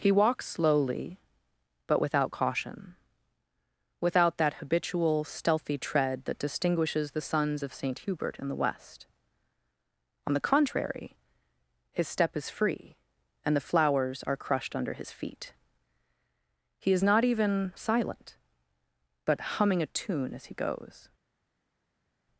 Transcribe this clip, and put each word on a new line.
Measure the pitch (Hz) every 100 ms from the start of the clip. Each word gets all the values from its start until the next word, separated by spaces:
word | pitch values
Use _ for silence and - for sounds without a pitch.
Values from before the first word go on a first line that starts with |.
He | 202
walks | 196 214 254 -
slowly, | - 160 151 135 123 139 185 _ _ _ _ _ _
but | - 147
without | 147 147 131
caution | - 127 127 - - - - _ _ _ _ _ _ _ _ _ _
without | 175 - 170 -
that | 151 -
habitual | 143 170 - 175 165 156
stealthy | 151 - - 160 - 143
tread | - 143 135 131
that | - 131
distinguishes | 147 - 175 170 160 156 147
the | 156 -
sons | 156 151 147
of | 139
Saint | - 135 127
Hubert | - 175 - -
in | 139
the | 135
West. | 131 - - - - _ _ _ _ _ _ _ _ _ _ _ -
On |
the | 143
contrary, | - 285 285 - - - - _ _ _ _ _ _ _ _
his | - 165
step | - 165
is | 151 -
free, | - 208 - - _ _ _ _ _
and | 156
the | 147 -
flowers | 170 151 139 131 131
are | - 139
crushed | - 131 -
under | 131 127
his | - -
feet. | - - - - _ _ _ _ _ _ _ _ _ _ _ _ _
He | -
is | 185
not | 196 214
even | 247 220 208 196 190 -
silent; | - 233 214 - - - _ _ _ _ _ _ _ _
but | - 147 - -
humming | 208 185
a | 156
tune | - - 160 127
as | 143 -
he |
goes. | - - - - - - _ _ _ _ _ _ _ _ _ _ _ _